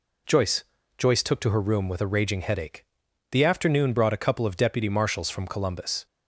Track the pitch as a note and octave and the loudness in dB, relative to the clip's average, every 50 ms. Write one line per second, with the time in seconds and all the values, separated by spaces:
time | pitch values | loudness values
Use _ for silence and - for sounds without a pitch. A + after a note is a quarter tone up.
0 | _ _ _ _ _ - D#3+ D3 A2 - - - - _ _ _ _ _ _ - | _ _ _ _ _ 2 2 2 4 2 -2 -6 -6 _ _ _ _ _ _ 0
1 | - B2+ B2 - - - - - - A#2 G2+ A2 G2 G2+ A2 G#2 F#2+ F#2 F2+ F2 | 2 2 2 2 0 -2 -4 0 0 0 0 0 0 0 0 0 0 -2 -4 -4
2 | G#2+ G2 G2+ G#2 G#2+ G2 G#2 F#2+ F2 - G#2+ F2 D#2+ D#2 - - _ _ _ _ | -2 -2 0 0 0 0 -2 -4 -2 -4 -4 -4 -4 -10 -14 -20 _ _ _ _
3 | _ _ _ _ _ _ - C3 C#3+ E3 F#3 - - E3+ D3 C#3+ C#3+ C3 A2+ A#2 | _ _ _ _ _ _ 2 4 4 4 2 2 2 2 2 4 2 2 2 2
4 | A2 A2 G#2+ - - - B2+ - A#2 G#2+ F2+ - B2 A2+ - B2 G#2+ G2+ G2+ G#2 | 2 2 0 0 0 -2 0 0 -2 -4 0 0 0 0 2 -2 -2 0 0 0
5 | G#2+ G#2 - - - - - - F#2+ F2+ - G#2 G2 F#2 F2+ - - - - - | 0 0 -2 -6 -6 -8 -6 -8 -8 -6 -6 -4 -4 -4 -4 -6 -6 -8 -8 -8
6 | - _ _ _ _ | -8 _ _ _ _